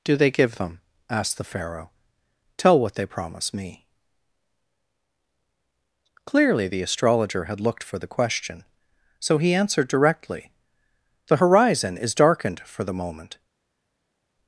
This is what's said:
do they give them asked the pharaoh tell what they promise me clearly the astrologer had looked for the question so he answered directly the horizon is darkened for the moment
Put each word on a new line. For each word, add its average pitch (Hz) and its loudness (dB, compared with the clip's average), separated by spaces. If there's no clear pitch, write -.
do 147 2
they 139 4
give 123 2
them 87 -6
asked 107 -2
the 101 -8
pharaoh 85 -10
tell 180 6
what 113 -2
they 101 -2
promise - -8
me 98 -12
clearly 233 2
the 92 -4
astrologer 107 0
had 104 -8
looked 113 -2
for - -10
the 90 -10
question - -4
so - 0
he 175 2
answered 185 0
directly 139 0
the 156 4
horizon 175 2
is 113 -6
darkened 147 2
for - -10
the 95 -6
moment 87 -10